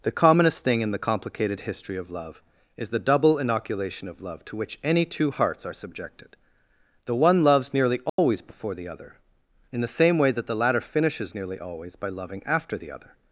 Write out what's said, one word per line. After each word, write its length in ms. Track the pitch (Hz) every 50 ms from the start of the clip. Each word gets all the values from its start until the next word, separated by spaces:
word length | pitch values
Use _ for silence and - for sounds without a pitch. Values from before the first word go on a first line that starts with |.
| -
The 80 | 123
commonest 520 | - - 165 160 160 170 170 165 - - -
thing 180 | 131 120 113
in 80 | 113 107
the 80 | 101
complicated 640 | 98 - 117 113 104 - 104 - - 110 101 101 95
history 340 | - 113 92 - - - 95
of 140 | 92 87 76
love, 320 | 87 87 82 80 78 - _ _ _ _ _ _ _
is 140 | - 117 98
the 80 | 113
double 400 | 110 92 135 139 143 143 156 156
inoculation 720 | 143 139 120 117 107 - - 110 98 98 92 - - 101
of 140 | 92 80 -
love 220 | 95 90 82 78 -
to 100 | - -
which 240 | 107 107 - - _ -
any 220 | 147 165 170 170
two 240 | 170 - - 156
hearts 380 | 143 131 - 123 90 78 - -
are 80 | 90
subjected; 640 | 85 - - 90 85 - 87 80 _ - - - - _ _ _ _ _ _ _ _ _ _ _ _ _ _
the 120 | - 120
one 260 | 123 147 170 185 180
loves 300 | 156 143 143 139 123 -
nearly 260 | - 135 135 123 123 123 -
always 360 | - _ - 180 135 110 92
before 340 | - - - _ - 107 92
the 120 | 85 87
other, 300 | 87 80 71 - - - _ _ _ _ _ _ _ _ _ _ _
in 80 | - 120
the 120 | 120 117
same 240 | - - 165 170 175
way 140 | 160 143 135
that 160 | 123 120 110
the 80 | - 117
latter 240 | 107 117 123 127 117
finishes 560 | - - - 156 - 156 - - 107 85 -
nearly 240 | 104 95 92 95 -
always 380 | 87 90 87 80 82 90 -
by 100 | _ -
loving 380 | 98 92 92 92 87 98 95 -
after 340 | - 151 160 - - 110
the 140 | 85 80 73
other. 240 | 67 60 - - _ _ _ _